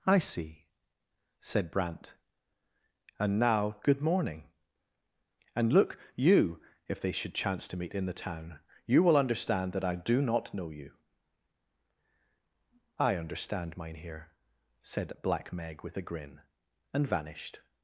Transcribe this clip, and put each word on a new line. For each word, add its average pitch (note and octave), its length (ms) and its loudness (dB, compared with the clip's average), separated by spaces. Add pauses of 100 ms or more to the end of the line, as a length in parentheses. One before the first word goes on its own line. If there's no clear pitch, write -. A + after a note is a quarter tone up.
"I G3 120 6
see," D#2+ 500 0 (720)
said F2+ 320 0
Brant, E2+ 460 -4 (1040)
"and G2+ 180 0
now G#2+ 460 2
good C#3+ 180 4
morning, D3 480 -2 (1040)
and A#2 180 2
look - 240 4 (180)
you, B2 460 4 (260)
if - 140 -4
they F#2+ 100 0
should - 220 -4
chance - 340 -2
to F#2 100 -4
meet F2 160 -6
in G2 120 -2
the F#2 80 -4
town, D#2+ 460 -8 (260)
you C#3 180 6
will E3 140 6
understand G#2+ 560 0
that G2 100 -2
I F2+ 120 0
do A#2 260 2
not A#2 320 -2
know F2+ 160 -6
you." C#2+ 260 -12 (2000)
"I A#2+ 180 2
understand, E2+ 600 -4
Mynheer," D#2+ 560 -10 (500)
said - 400 -4
Black E2+ 300 -2
Meg E2 320 -8
with F2 140 -8
a F#2+ 40 -4
grin D2 400 -10 (520)
and C#3+ 120 2
vanished. D#2 540 -6 (240)